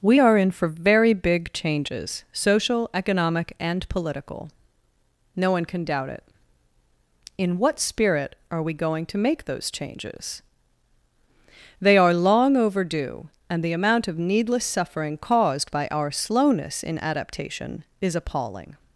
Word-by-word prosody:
We 230 Hz, +8 st, +7 dB
are 230 Hz, -6 st, +8 dB
in 190 Hz, -1 st, +4 dB
for 175 Hz, -1 st, -2 dB
very 210 Hz, +8 st, +5 dB
big 175 Hz, -4 st, 0 dB
changes, 150 Hz, -4 st, -4 dB
social, 220 Hz, +3 st, +2 dB
economic 175 Hz, -3 st, -1 dB
and 170 Hz, +2 st, -3 dB
political. 150 Hz, -3 st, -7 dB, 0.8 s
No 185 Hz, 0 st, +1 dB
one 175 Hz, -2 st, 0 dB
can 175 Hz, +1 st, -6 dB
doubt 140 Hz, -5 st, -3 dB
it. -, -, -12 dB, 1.1 s
In 180 Hz, -1 st, -1 dB
what 295 Hz, +5 st, +1 dB
spirit 175 Hz, -11 st, 0 dB
are 165 Hz, -2 st, -4 dB
we 165 Hz, +1 st, -3 dB
going 160 Hz, +1 st, -3 dB
to 205 Hz, -, -7 dB
make 275 Hz, +10 st, 0 dB
those -, -, -5 dB
changes? -, -, -9 dB, 1.4 s
They 200 Hz, +1 st, +8 dB
are 175 Hz, -2 st, +7 dB
long 215 Hz, +10 st, +5 dB
overdue, 185 Hz, -, -1 dB, 0.2 s
and 170 Hz, -1 st, -2 dB
the 170 Hz, 0 st, -1 dB
amount 220 Hz, +6 st, +2 dB
of 170 Hz, -3 st, -6 dB
needless 225 Hz, +7 st, +1 dB
suffering 155 Hz, -8 st, -3 dB
caused 210 Hz, -, +1 dB
by 145 Hz, 0 st, -2 dB
our 150 Hz, -1 st, -3 dB
slowness 235 Hz, -, +1 dB
in 160 Hz, -1 st, -5 dB
adaptation 155 Hz, +1 st, -7 dB, 0.2 s
is 185 Hz, -3 st, -2 dB
appalling. 170 Hz, -, -6 dB
180 Hz, 140 wpm, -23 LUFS, 160-215 Hz, 1.4 s, are